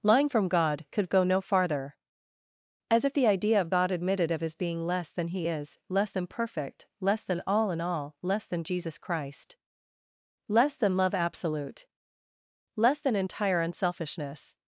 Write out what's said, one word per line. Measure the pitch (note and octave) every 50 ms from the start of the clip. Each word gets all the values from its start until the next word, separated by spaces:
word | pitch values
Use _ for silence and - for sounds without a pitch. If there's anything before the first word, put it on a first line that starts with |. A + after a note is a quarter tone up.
| -
Lying | G#3 A3 C4+ D4 C#4+
from | - A3 G3
God | F3 F3+ E3+ E3 D#3 D3+ C#3+ - _
could | - G#3+ F#3+ E3+
go | - F#3 F#3
no | F#3 F#3 F#3+
farther. | F#3+ - G#3 F#3 F#3 E3+ D#3 C#3 C3+ C#3+ - _ _ _ _ _ _ _ _ _ _ _ _ _ _ _ _ _ _ _
As | A3+ A#3 A3+
if | C#4 -
the | C#4+ B3+
idea | A3 G3+ F3+ G#3 G#3 A3 G#3
of | F3
God | E3 F#3 F3+ F3+ F#3
admitted | F#3+ E3+ F3 F3+ G3 F#3 F3 D3+
of | E3 D3
his | D#3+ E3 -
being | _ F3+ E3+ E3+ E3 E3
less | E3+ F3+ F#3 E3+ -
than | - - E3 E3+
he | F3 F#3+ E3
is, | E3+ E3 D3+ D3 - - _ _ _
less | F#3 G3 A3 -
than | - F#3+ F3+
perfect, | - - - A#3 A3+ - D#3+ C#3+ - _ - - _ _ _
less | F#3 F#3+ G#3+ A3 -
than | - F3+ E3+ -
all | - G3+ A3 A3 G3+
in | E3+ E3
all, | E3+ F3+ F3+ D#3 C#3+ D3 _ _
less | - F3+ G3 G#3+ -
than | - F3+ E3+ D#3+
Jesus | - F3+ F3+ E3 E3 - -
Christ! | - - F3 D#3+ C#3+ C#3 C#3+ - - _ - _ _ _ _ _ _ _ _ _ _ _ _ _ _ _ _ _ _
less | - G#3 A3 C4+ D4 -
than | - A3+ F#3+ F#3
Love | F#3 F#3 F#3 F#3+
absolute, | F#3 E3+ E3+ - - - D#3+ D#3 D3+ C#3+ C3+ - - - _ _ _ _ _ _ _ _ _ _ _ _ _ _ _ _ _ _
less | G#3+ G#3+ B3 D4 -
than | - C4+ A3
entire | G3+ F#3+ F#3+ - - G#3 G3 F#3 E3+
unselfishness! | E3 E3+ - - G3 F3 F3 - D#3+ - - - D3 C#3 D3 - - - - _ _ _